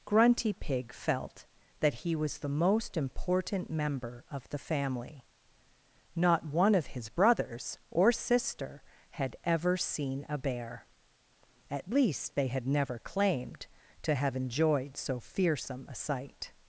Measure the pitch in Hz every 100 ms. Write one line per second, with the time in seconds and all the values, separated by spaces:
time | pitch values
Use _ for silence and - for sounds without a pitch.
0 | - 208 240 240 220 196 - 131 117 -
1 | - 131 - - - _ _ _ 151 -
2 | 170 160 151 - 143 143 175 220 - -
3 | 135 - - 180 - 190 - 156 151 139
4 | 117 120 - 143 - 147 - 147 139 127
5 | 123 143 _ _ _ _ _ _ _ _
6 | _ 165 175 170 165 151 202 202 - 127
7 | 113 - 208 233 127 120 - - _ -
8 | 208 233 - 240 - - 135 139 - -
9 | _ - 135 - 175 165 175 180 - -
10 | 139 135 143 147 135 123 117 120 - _
11 | _ _ _ _ _ _ _ 143 - 254
12 | 233 - - - 131 131 123 143 139 120
13 | - 190 202 160 - - - - - -
14 | - 135 139 127 127 120 160 143 139 -
15 | - 127 - - 175 151 - 131 - 135
16 | - 131 139 - - -